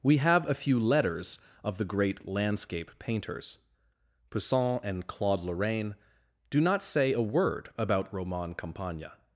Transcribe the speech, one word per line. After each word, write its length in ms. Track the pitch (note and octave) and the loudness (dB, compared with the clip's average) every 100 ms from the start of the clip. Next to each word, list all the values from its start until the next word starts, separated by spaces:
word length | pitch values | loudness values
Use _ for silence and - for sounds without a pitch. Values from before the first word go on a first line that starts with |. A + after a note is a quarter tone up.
We 140 | C3+ D3 | 6 6
have 320 | D#3 F3 D3 | 6 4 2
a 60 | |
few 240 | C#3 C#3 B2 | -2 2 4
letters 600 | A2 D3 G#2 E2+ F2+ - - - | 4 4 2 -2 -8 -12 -16 -8
of 140 | G#2 F#2+ | -8 -4
the 80 | |
great 420 | G2 G2+ G2+ F#2+ - | -2 2 2 0 -4
landscape 720 | G2 G#2 G#2+ - E2+ E2 - | -2 0 -2 -4 -8 -8 -10
painters; 600 | - A2 - - - - _ _ _ _ _ _ _ | -4 -4 -4 -8 -10 -14 _ _ _ _ _ _ _
Poussin 500 | G#2+ - C3 B2 B2 | -6 0 0 2 -2
and 220 | G#2 F#2 | -4 -6
Claude 360 | - - G2+ G2 | -6 -2 0 0
Lorraine 540 | F2 F2 G#2 A2 G#2+ G2+ _ _ _ _ _ | -2 -2 -2 -2 -4 -8 _ _ _ _ _
do 100 | C#3+ | 2
not 220 | E3 G3 | 2 0
say 320 | - D3+ C3+ | 0 0 2
a 80 | A#2+ | 2
word 480 | A2 C#3 E3+ D#2 - - | 2 2 0 -2 -10 -4
about 340 | G#2 G2 F#2+ | 0 0 0
Roman 440 | F#2+ F2+ F2+ F2 | -6 -4 -4 -4
Campagna. 680 | F2 E2+ D#2+ F#2 E2 D#2 - _ | -6 -8 -6 -6 -6 -10 -16 _